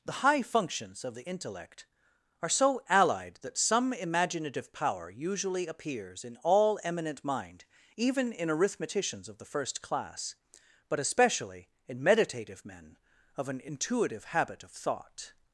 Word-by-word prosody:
The - - -6
high 285 +1 +7
functions 165 - -2
of 130 - -7
the 125 +2 -14
intellect 180 0 -10 0.6
are - - -2
so 270 -2 +5
allied 95 - +4
that - - -11
some 245 +3 +4
imaginative 170 - -2
power 85 - -2
usually 180 - -3
appears 130 - -8
in 120 -1 -13
all 205 +4 +6
eminent 165 -5 -4
mind, 110 -11 -5 0.3
even 250 +1 +1
in 170 -6 -4
arithmeticians 165 - 0
of 105 - -17
the - - -15
first - - -4
class, - - -5 0.5
but 155 - -1
especially 120 - +3 0.2
in 130 +1 -10
meditative 125 - +3
men 85 -5 -18 0.4
of 140 -1 -5
an 130 -2 -5
intuitive 155 - -2
habit - - -1
of - - -21
thought. 440 -1 -7
165 Hz, 145 wpm, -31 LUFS, -, 0.6 s, high